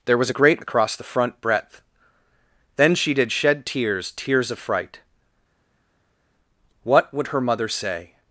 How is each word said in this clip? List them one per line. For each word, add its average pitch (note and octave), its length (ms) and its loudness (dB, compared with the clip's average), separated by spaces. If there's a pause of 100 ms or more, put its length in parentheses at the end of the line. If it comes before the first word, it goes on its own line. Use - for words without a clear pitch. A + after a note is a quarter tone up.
There B2 120 4
was B2 120 0
a B2 100 -6
great D3 260 -2
across - 360 -2
the - 80 -16
front - 360 -4
breadth. - 420 -4 (960)
Then D#3+ 180 6
she D3+ 180 -2
did B2 180 2
shed D3 340 0
tears G#2 500 -4
tears B2+ 340 0
of A#2+ 80 -6
fright. - 420 -4 (1800)
What C3+ 300 4
would C#3 140 -4
her C#3 120 -2
mother A#2 300 0
say? F2 440 -6 (160)